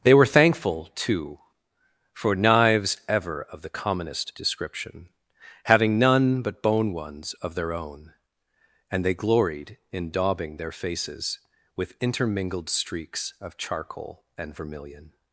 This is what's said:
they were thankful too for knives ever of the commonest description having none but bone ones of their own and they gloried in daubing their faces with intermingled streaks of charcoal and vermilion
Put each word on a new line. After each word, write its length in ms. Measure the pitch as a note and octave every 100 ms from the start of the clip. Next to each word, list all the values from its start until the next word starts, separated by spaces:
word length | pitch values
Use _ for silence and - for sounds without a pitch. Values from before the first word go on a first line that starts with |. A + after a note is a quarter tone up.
they 100 | B2
were 100 | C#3
thankful 640 | C3 D3+ E3 E3 G2 D#2+ D#2+
too 440 | - - F#2+ D2 D2 _ _ _ _ _ _ _
for 220 | - A2+
knives 640 | F#2+ A2 A2+ A#2 A2 G2 - -
ever 360 | G#2+ E2+ D2+
of 180 | - E2+
the 80 | D#2+
commonest 640 | - G#2+ F#2 D#2+ C#2 -
description 760 | - G2 - D#2+ - - - F2 _ _ _ - -
having 340 | - A2+ A2 A2
none 420 | B2+ C3 C3 C3
but 220 | A2 F2+
bone 300 | G#2+ A2 A2
ones 400 | E2+ D2+ D2 D2+ -
of 120 | F2
their 180 | F2 E2
own 400 | E2+ D2+ D2 D#2 _ _ _ _ _ _ _ _
and 140 | F#2+
they 100 | F#2
gloried 640 | F#2 G#2 A2+ F#2 D2+ C#2+ G#2 _
in 200 | F#2+ E2
daubing 460 | F#2 F#2+ F2+ D#2+ D#2
their 140 | E2
faces 680 | - F2+ E2+ - D2 - - _ _ _
with 200 | - F2+ _
intermingled 680 | B2 A#2+ A#2+ G2 F#2 F2+ E2
streaks 680 | - - F2 D#2+ - - _
of 160 | F#2+ -
charcoal 680 | - E2 D#2+ - D2+ D#2+ _ -
and 180 | D#2
vermilion 580 | D2 D#2 D2 C#2+ C#2+ D#2 _ _